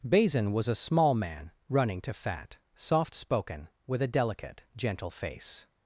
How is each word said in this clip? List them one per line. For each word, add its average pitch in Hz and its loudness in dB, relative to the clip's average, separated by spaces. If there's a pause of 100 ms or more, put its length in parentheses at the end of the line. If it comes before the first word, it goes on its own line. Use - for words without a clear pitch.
Bazin 127 4
was 110 2
a 120 2
small 160 4
man, 82 -2 (180)
running 117 0
to - -6
fat: - -8 (180)
soft - 0
spoken, 80 -4 (180)
with 127 -2
a 135 0
delicate, 120 -2 (120)
gentle 98 -4
face. - -8 (180)